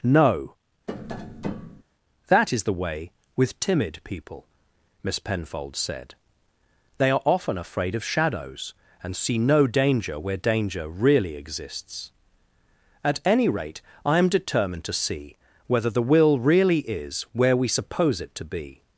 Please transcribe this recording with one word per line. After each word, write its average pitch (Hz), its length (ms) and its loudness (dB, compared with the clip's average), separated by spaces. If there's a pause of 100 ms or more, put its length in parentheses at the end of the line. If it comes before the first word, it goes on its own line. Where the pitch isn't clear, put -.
"No; 123 520 4 (1700)
that 208 260 4
is 113 120 -2
the 107 80 0
way 87 400 -6 (240)
with - 240 0
timid 131 420 -2
people," - 460 -12 (560)
Miss 95 160 -4
Penfold 80 560 -6
said. 65 400 -8 (840)
"They 131 140 2
are 135 120 0
often 151 320 0
afraid 90 380 -4
of 113 100 -6
shadows, 90 720 -4 (260)
and 92 160 -8
see 117 220 -2
no 139 300 4
danger 120 500 0
where 95 320 -2
danger 95 380 -2
really 95 480 2
exists. - 760 -12 (920)
At 143 200 0
any 226 240 4
rate, 85 320 -4 (240)
I 156 140 2
am 180 100 4
determined 101 580 0
to - 140 -6
see 73 360 -8 (320)
whether 117 220 2
the 117 120 0
will 147 380 4
really 170 400 4
is 78 420 -8 (100)
where 127 240 4
we 127 120 0
suppose 120 520 0
it - 140 -12
to - 100 -10
be. 76 380 -10 (160)